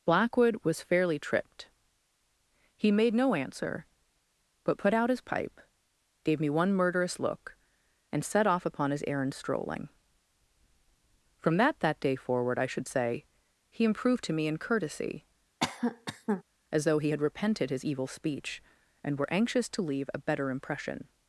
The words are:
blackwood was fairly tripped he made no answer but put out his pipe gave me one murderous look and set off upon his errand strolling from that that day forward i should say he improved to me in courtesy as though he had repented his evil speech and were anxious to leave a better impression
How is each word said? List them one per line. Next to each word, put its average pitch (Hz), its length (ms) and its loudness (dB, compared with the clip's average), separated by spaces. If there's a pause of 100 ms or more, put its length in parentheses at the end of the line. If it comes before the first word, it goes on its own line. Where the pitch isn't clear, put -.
blackwood 226 600 4
was 160 180 0
fairly 175 380 2
tripped - 500 -4 (1040)
he 214 160 4
made 220 220 4
no 240 220 2
answer - 500 -4 (760)
but - 160 0
put 202 160 2
out 233 160 2
his 247 100 0
pipe - 400 -6 (640)
gave 156 160 2
me 151 100 2
one 170 240 2
murderous 180 460 0
look - 360 -4 (560)
and 147 140 -2
set 208 220 2
off 180 180 2
upon 151 240 -2
his 143 160 -2
errand 139 300 -2
strolling - 540 -6 (1500)
from 165 200 2
that 262 240 2
that 156 180 0
day 135 160 2
forward 123 420 0
i 127 80 0
should 131 240 -6
say 120 380 -2 (440)
he - 140 -2
improved 233 420 2
to 160 80 -2
me 156 140 0
in 156 100 -2
courtesy - 680 -4 (1400)
as 156 140 0
though 156 160 4
he 147 100 0
had 147 140 0
repented 151 480 0
his 131 140 -4
evil 135 260 -4
speech - 520 -6 (440)
and 147 120 -2
were 143 160 -2
anxious 226 360 0
to - 140 -4
leave 139 300 -2
a - 60 -6
better 147 320 -2
impression - 600 -6 (200)